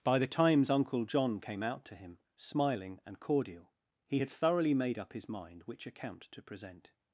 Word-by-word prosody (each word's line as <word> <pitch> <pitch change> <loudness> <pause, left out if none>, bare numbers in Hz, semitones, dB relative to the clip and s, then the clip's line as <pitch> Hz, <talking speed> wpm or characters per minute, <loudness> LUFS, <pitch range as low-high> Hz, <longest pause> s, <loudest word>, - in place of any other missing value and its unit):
By 125 +1 +4
the 130 0 +2
times 155 -1 +5
Uncle 130 -3 +1
John 125 -3 0
came 100 +1 -8
out 115 +4 -4
to 105 - -16
him, 90 -3 -18 0.2
smiling 120 -11 -2
and 100 -2 -15
cordial, 95 - -2 0.4
he 140 - 0
had 135 0 -2
thoroughly 160 -1 +2
made 125 -4 0
up 100 - -10
his - - -11
mind 85 -5 -11
which - - -12
account - - -11
to - - -15
present. 90 -4 -16
125 Hz, 195 wpm, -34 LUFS, 95-140 Hz, 0.4 s, times